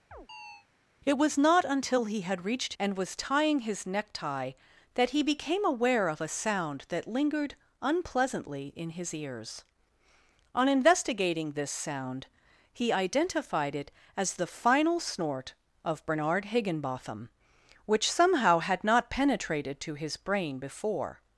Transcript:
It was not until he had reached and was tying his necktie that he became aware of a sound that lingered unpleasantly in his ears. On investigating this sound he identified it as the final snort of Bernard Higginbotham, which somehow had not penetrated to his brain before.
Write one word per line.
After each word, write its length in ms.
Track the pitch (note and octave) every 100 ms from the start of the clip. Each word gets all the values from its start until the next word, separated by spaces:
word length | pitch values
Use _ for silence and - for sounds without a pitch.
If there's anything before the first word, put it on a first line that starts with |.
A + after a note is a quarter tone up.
| _ C5+ D#4 A5+ G#5+ - _ _ _ _
It 120 | C4 C4+
was 200 | D4+ C#4+
not 280 | D4+ F4
until 400 | F4+ C#4 B3+ B3+
he 160 | G#3+ G#3+
had 240 | F3 F#3+
reached 280 | F3+ B3+ - -
and 180 | G3+ F#3+
was 200 | F3+ -
tying 440 | - C#4 D#4 D4
his 260 | A3 F#3+ F#3
necktie 640 | G3 - - D#3 C#3 C3 - _ - _
that 160 | - B3
he 120 | D4+
became 420 | C#4+ D4 - F#4
aware 440 | G4 B3 B3 B3 F3+
of 120 | D#3
a 80 | D#3+
sound 560 | - A3 G3+ D#3+ C#3 -
that 180 | E3+ -
lingered 480 | A#3 D4 D4+ C#4+ - _ _
unpleasantly 920 | B3+ F4 E4+ B3 B3+ G3+ - C#3+ C#3+ -
in 140 | E3
his 220 | E3 F3
ears. 520 | D#3 D3 A#2+ A2 - - _ _ _ _ _ _ _ _
On 140 | A#3+ C4+
investigating 840 | C#4 C4+ E4+ - G#3 F3+ D#3+ D#3
this 180 | D3 C#3+
sound 560 | - - C#3+ C3 C3 - _ _ _ _
he 200 | - A#3+
identified 840 | F3+ F#3 C4+ F4 D#4+ - E3 C#3+
it 160 | C#3+ - _ - -
as 180 | F#3+
the 120 | - E3+
final 540 | - A#3 C4+ D#4+ F4
snort 540 | - - D#3+ C3 - - _ _
of 220 | - D#3
Bernard 420 | - D#3 D3+ F#3 G3+
Higginbotham, 840 | A#3+ G3 D#3 C#3 B2+ - G#2+ A#2+ _ _ _ _ - -
which 240 | G#3+ -
somehow 480 | - F4+ E4+ G#3 E3+
had 260 | D#3+ F#3
not 240 | G#3 A#3+ -
penetrated 720 | - C#4 A3+ - D#3 C3+ C#3+
to 140 | -
his 220 | D3 D#3 -
brain 420 | - G3+ D#3+ C3
before. 640 | C3+ - G#3+ F3+ G2+ - _